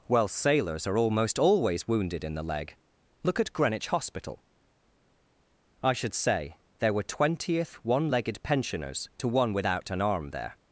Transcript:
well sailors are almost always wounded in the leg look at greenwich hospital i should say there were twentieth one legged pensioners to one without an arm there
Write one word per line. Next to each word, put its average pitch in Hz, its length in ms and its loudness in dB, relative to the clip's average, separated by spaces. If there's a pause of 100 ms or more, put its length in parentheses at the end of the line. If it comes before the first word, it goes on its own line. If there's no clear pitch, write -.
well 117 200 4
sailors 98 600 0
are 98 100 2
almost 110 420 2
always 135 480 4
wounded 90 360 0
in 78 120 -4
the 78 80 -4
leg 76 320 -6 (480)
look - 160 0
at - 140 -2
greenwich 110 340 0
hospital - 560 -6 (1400)
i 131 100 2
should 123 220 -4
say 80 440 -2 (220)
there 110 140 2
were 104 80 0
twentieth 165 720 -2 (100)
one 139 280 2
legged 120 340 -2
pensioners 85 760 -4
to 127 100 -4
one 117 260 2
without 95 360 -2
an 95 120 -2
arm 90 280 0
there 64 280 -10 (140)